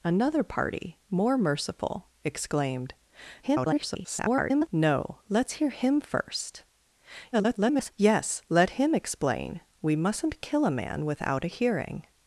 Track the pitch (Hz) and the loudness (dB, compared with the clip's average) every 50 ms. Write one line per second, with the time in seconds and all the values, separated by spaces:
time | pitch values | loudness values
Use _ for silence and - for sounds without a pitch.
0 | - 170 170 190 240 294 311 302 220 - - - - - - - - 180 - _ | 0 2 2 4 2 2 2 0 0 0 -2 -2 -2 -2 -4 -6 -10 -12 -14 _
1 | _ _ 190 175 202 240 269 262 202 151 143 147 - - - - - - - 196 | _ _ 0 0 2 2 2 2 2 2 0 0 -4 -8 -6 -4 -4 -4 -4 -6
2 | - _ _ _ _ 156 - - - - - 147 143 135 131 127 127 131 - _ | -10 _ _ _ _ -6 -6 -6 -6 -2 -2 -2 0 -2 -4 -6 -8 -10 -12 _
3 | _ _ _ - - - - - - - 285 277 254 311 294 294 - - - - | _ _ _ -20 -20 -20 -20 -8 0 0 2 2 2 2 0 0 0 -4 -8 -8
4 | 180 - - - - - - - - - 269 294 320 - - 160 156 156 143 127 | -8 -8 -4 -2 0 2 2 2 2 2 2 0 0 0 2 2 4 4 2 2
5 | - - - - _ - 196 220 262 - - - 311 277 - - - 262 285 294 | -2 -6 -10 -14 _ -2 0 0 0 0 -2 -2 -2 -2 -2 0 0 2 2 2
6 | - - - - - - - - - - - - - _ _ _ _ _ _ _ | 0 -2 -4 -4 -4 -4 -8 -10 -10 -10 -14 -18 -20 _ _ _ _ _ _ _
7 | _ - - - - - - 220 196 226 247 - 196 240 302 269 - - _ - | _ -20 -20 -20 -12 -2 0 2 2 2 2 2 2 2 2 0 -2 -4 _ 4
8 | 202 208 220 175 - - - - _ _ 160 170 180 185 - - 269 311 320 202 | 4 4 4 4 0 -2 -8 -8 _ _ 6 6 6 6 4 0 2 2 2 0
9 | - - - _ 156 139 113 64 67 - - 170 _ _ _ _ - 156 151 156 | 0 -4 -4 _ 0 0 0 0 -4 -8 -10 -12 _ _ _ _ 0 0 0 2
10 | 165 196 214 - - 311 - _ - - - 294 302 202 139 120 98 - - - | 2 0 0 0 -4 -4 -4 _ -6 -2 0 2 2 2 0 -2 -4 -4 -6 -4
11 | 151 151 147 - - - 135 135 - 175 - - 240 247 220 151 - - - - | -2 -2 -2 -2 -2 -2 -2 -2 -2 -4 -4 -2 0 0 0 -2 -4 -6 -10 -12
12 | - _ _ _ _ | -12 _ _ _ _